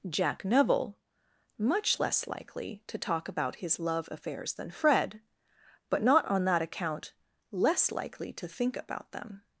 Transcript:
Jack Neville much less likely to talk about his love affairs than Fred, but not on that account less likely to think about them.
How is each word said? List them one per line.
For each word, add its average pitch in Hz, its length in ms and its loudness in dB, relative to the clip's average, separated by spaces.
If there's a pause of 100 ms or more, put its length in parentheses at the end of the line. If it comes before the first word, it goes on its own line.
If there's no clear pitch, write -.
Jack 151 340 0
Neville 202 540 4 (600)
much 311 420 0
less - 280 0
likely - 600 -8
to - 100 -8
talk 165 300 -2
about 143 300 -2
his - 220 -4
love 165 320 -2
affairs - 420 -6
than - 180 -8
Fred, 214 500 4 (680)
but 175 120 0
not 262 240 6
on 190 200 2
that 180 160 4
account 160 520 -4 (380)
less 220 400 2
likely - 420 -6
to - 140 -8
think 247 280 -2
about - 360 -8
them. - 320 -10 (160)